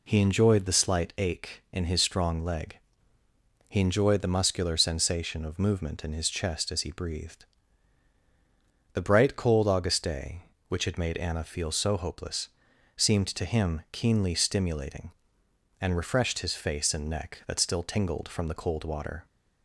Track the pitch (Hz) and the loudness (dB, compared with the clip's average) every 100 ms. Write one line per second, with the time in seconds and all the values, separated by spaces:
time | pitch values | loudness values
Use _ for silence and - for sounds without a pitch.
0 | - 107 98 95 113 107 95 - - 90 | 4 4 4 6 6 6 4 2 2 2
1 | 85 - 95 82 - - _ 95 87 87 | 0 -2 -2 -2 -10 -16 _ -4 0 2
2 | - 95 85 80 85 80 82 - _ _ | 2 2 0 0 -2 -4 -6 -14 _ _
3 | _ _ _ _ _ _ _ 104 92 98 | _ _ _ _ _ _ _ 2 2 4
4 | 101 101 92 90 95 - 87 78 - 82 | 4 4 4 2 2 0 -2 2 0 0
5 | - 85 82 80 80 78 101 98 76 73 | 0 0 -2 -6 -8 -2 0 0 -4 -6
6 | 76 78 80 - 98 78 - 90 80 - | -6 -4 -4 -2 -4 -4 -4 -4 -6 -6
7 | 87 78 80 - - _ _ _ _ _ | -6 -6 -10 -16 -20 _ _ _ _ _
8 | _ _ _ _ _ _ _ _ _ - | _ _ _ _ _ _ _ _ _ -6
9 | 90 101 135 - 123 110 104 95 87 - | 4 6 6 2 4 4 4 2 2 -2
10 | 90 71 71 85 - _ _ 92 - 90 | -2 -6 -8 -12 -16 _ _ -4 -4 -2
11 | 82 80 87 82 82 - 80 - 101 101 | -2 -2 -4 -4 -6 -4 -4 0 0 0
12 | 85 - - - - _ _ _ _ - | -4 -8 -8 -8 -8 _ _ _ _ 0
13 | - 104 95 - 92 117 92 80 - - | 4 4 2 -4 0 2 2 0 -6 -2
14 | 117 110 92 85 - 104 90 76 69 67 | 2 2 2 0 0 2 0 -2 -6 -10
15 | - _ _ _ _ _ _ _ 95 87 | -16 _ _ _ _ _ _ _ -2 0
16 | - 131 117 - 82 - - 73 - 78 | 0 0 0 -2 -6 -4 -4 -2 -2 -2
17 | 76 78 - - - - - 90 - 110 | -4 -6 -8 -12 -8 -2 0 -2 -2 -2
18 | 92 76 - - 82 76 90 78 78 76 | -2 -4 -6 -6 -6 -4 -4 -4 -4 -6
19 | 73 78 - _ _ _ | -6 -10 -14 _ _ _